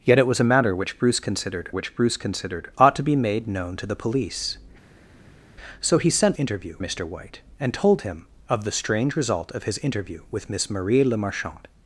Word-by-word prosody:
Yet 125 +1 +7
it 130 - +6
was 125 - +1
a 120 -1 +4
matter 125 -8 +5
which 95 +2 -4
Bruce 120 -1 +3
considered 95 -3 -5
which 95 +1 -6
Bruce 120 -1 +2
considered 95 -3 -6
ought 130 +2 +9
to 145 - -2
be 150 0 +2
made 115 -3 0
known 95 -2 -5
to 95 - -8
the 105 - -3
police, 120 +3 -3 1.2
so 165 - +4
he 170 +1 +3
sent 205 +2 +4
interview 105 - -5
Mister - - -5
White - - -13 0.2
and 130 -4 -2
told 200 - +4
him 90 -4 -9 0.2
of 120 -4 -1
the 105 - -4
strange 120 +10 0
result 115 - -1
of - - -8
his 110 -2 -2
interview 115 - -5
with - - -7
Miss - - -2
Marie 105 +7 +3
le 125 -4 +1
Marchant. 100 -2 -5
115 Hz, 200 wpm, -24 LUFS, 100-135 Hz, 1.2 s, ought